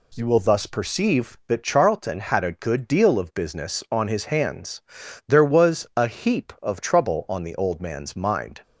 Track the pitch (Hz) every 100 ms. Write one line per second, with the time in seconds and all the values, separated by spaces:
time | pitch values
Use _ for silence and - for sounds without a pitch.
0 | _ - 117 117 98 104 - - 98 -
1 | 214 135 113 - - 226 - 143 185 214
2 | - 87 - 107 87 85 113 123 123 156
3 | 220 113 87 - 82 80 76 - - 113
4 | 107 107 - 156 113 - - - _ -
5 | - - - 147 147 160 170 160 - -
6 | 120 - 233 220 - - 110 95 - 175
7 | 117 80 - 95 82 - 95 82 87 71
8 | 73 - 98 92 53 - _ _